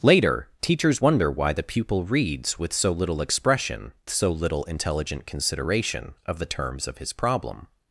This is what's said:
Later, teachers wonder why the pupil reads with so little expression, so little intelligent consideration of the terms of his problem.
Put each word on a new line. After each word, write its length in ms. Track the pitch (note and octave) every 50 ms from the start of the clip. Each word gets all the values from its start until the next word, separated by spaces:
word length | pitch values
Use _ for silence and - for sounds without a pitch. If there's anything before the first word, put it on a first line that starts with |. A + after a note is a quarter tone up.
| -
Later, 440 | C3 F#3 F#3+ A2+ D#2+ B1 A#1 - - _ _
teachers 420 | - - E3+ D3+ - D#3+ C3+ -
wonder 280 | B2 D3 D3+ A#2 E2+ D2
why 240 | C2+ C#2+ C#2+ D2
the 120 | D2+ E2 -
pupil 400 | - - A#2+ A2+ - G#2 F#2+ F2
reads 520 | F#2 A#2+ D3+ C3 E2+ C#3+ C3 A#2+ - -
with 160 | - E2 E2
so 200 | - - - G2
little 280 | F2 E2+ F2+ F2 E2 D2+
expression, 720 | D2+ - - - - C3 C3+ B2+ - - - G#1+ G#2 A2+ - _ _ -
so 200 | - - G#2+ F#2
little 320 | E2 D#2+ E2 D#2+ D2 D2 C#2+
intelligent 640 | - D#2+ D2+ - E2+ D2+ D#2 D2+ - D2+ C#2+ -
consideration 880 | - - D2 - - - - C2+ D#2 G2+ A2+ A2 - - A#1 - - - _ _
of 120 | - F2 E2
the 80 | E2+
terms 400 | - - - C#2 B1+ C2 C2+ -
of 120 | - C2+ -
his 140 | - -
problem. 540 | - - - A#2+ B2+ G#2+ - A#1 G1+ G#1+ - _ _ _ _ _